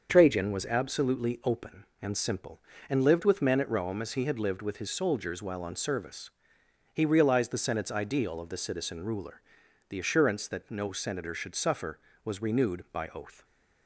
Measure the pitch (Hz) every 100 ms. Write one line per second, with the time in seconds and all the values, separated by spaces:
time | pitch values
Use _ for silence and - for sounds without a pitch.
0 | - 180 165 104 98 98 - 117 131 -
1 | 131 127 120 120 - 117 - 98 - _
2 | 101 104 - 98 80 80 _ - - 135
3 | 131 170 202 190 135 131 139 110 90 101
4 | 110 135 127 127 104 95 104 - 107 -
5 | 185 127 87 90 98 92 87 85 - 131
6 | 76 - - _ _ _ _ _ _ -
7 | 156 160 147 127 120 120 - 110 101 110
8 | 104 139 101 82 85 92 - 87 - 85
9 | 98 107 78 - _ _ _ _ _ 98
10 | - 160 139 101 - 92 _ 104 101 95
11 | - 92 82 85 98 - 170 139 82 76
12 | _ _ - 98 110 120 117 87 - 85
13 | 80 80 73 - _ _ _ _